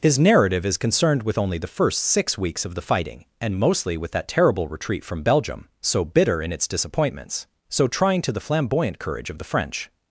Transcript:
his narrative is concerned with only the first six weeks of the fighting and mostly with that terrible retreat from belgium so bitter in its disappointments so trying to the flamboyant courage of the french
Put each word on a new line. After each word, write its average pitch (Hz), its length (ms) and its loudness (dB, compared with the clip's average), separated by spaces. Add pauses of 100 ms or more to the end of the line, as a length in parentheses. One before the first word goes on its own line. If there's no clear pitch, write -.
his 147 160 4
narrative 117 480 6
is 98 140 -2
concerned 139 420 2
with 107 160 -2
only 95 220 0
the - 80 -4
first - 320 0
six - 360 0
weeks 90 300 -4
of 87 80 -8
the 85 80 -6
fighting 78 440 -4 (140)
and 110 160 -2
mostly 95 420 0
with 82 160 -6
that - 140 -2
terrible 120 400 4
retreat 80 380 -6
from 82 160 -6
belgium 117 480 0 (100)
so - 240 0
bitter 85 380 2
in 82 100 -4
its 80 160 -4
disappointments - 800 -4 (240)
so 139 180 2
trying 185 360 2
to - 80 -2
the 104 80 -4
flamboyant 143 580 -2
courage 62 320 -6
of 80 80 -10
the - 60 -12
french - 480 -4 (180)